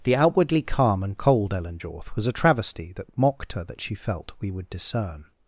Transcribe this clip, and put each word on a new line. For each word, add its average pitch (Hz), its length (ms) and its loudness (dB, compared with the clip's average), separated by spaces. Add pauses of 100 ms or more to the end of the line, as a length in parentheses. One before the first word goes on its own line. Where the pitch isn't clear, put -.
The 123 120 4
outwardly 160 480 4
calm 101 400 2
and 95 120 -6
cold 107 380 2
Ellen 85 240 -6
Jorth 78 400 -10
was 104 100 0
a 123 60 2
travesty 110 640 0
that - 240 -12
mocked 135 360 0
her 87 120 -6
that - 160 -12
she - 140 -6
felt - 440 -6
we 101 100 -6
would 92 200 -8
discern. 87 600 -4 (200)